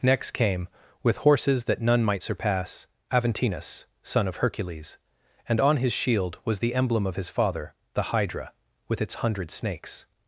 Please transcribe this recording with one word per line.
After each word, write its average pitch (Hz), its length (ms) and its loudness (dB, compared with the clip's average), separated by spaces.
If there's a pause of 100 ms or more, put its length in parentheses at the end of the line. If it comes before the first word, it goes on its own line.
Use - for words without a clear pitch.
Next 131 300 2
came, 95 360 0 (360)
with 123 140 4
horses 139 480 4
that 104 160 0
none 117 220 2
might 101 200 0
surpass, - 640 -2 (240)
Aventinus, 113 760 0 (160)
son 104 240 0
of 92 100 -4
Hercules; 87 640 -4 (500)
and 113 100 2
on 143 180 4
his 123 160 0
shield 98 520 0
was 110 140 0
the 120 160 -2
emblem 113 320 2
of 92 100 -2
his 92 120 -2
father, 85 460 -2 (200)
the 101 80 0
Hydra, 92 500 -2 (340)
with 110 140 -2
its 107 140 0
hundred 98 360 -2
snakes. - 560 -4 (200)